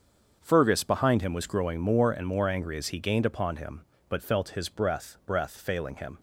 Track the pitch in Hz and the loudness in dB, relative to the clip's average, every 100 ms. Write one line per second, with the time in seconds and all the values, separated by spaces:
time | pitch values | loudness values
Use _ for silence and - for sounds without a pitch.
0 | _ _ _ _ - 160 117 92 - 98 | _ _ _ _ 4 6 6 4 2 2
1 | 131 117 90 85 - 101 87 82 92 117 | 4 4 2 -4 -4 -2 -2 -2 2 4
2 | 120 104 90 95 98 92 85 78 - 87 | 2 0 -4 0 0 0 -4 -6 -6 -6
3 | 98 107 113 - 90 78 71 76 _ _ | 0 2 0 -2 -4 -4 -10 -12 _ _
4 | _ 87 - 104 95 - 85 - 101 78 | _ -6 0 -2 -2 -6 -8 -2 -2 -2
5 | - - - 92 76 - - 90 71 71 | -8 -18 -2 -2 -2 -8 -4 -4 -4 -8
6 | 69 - | -12 -10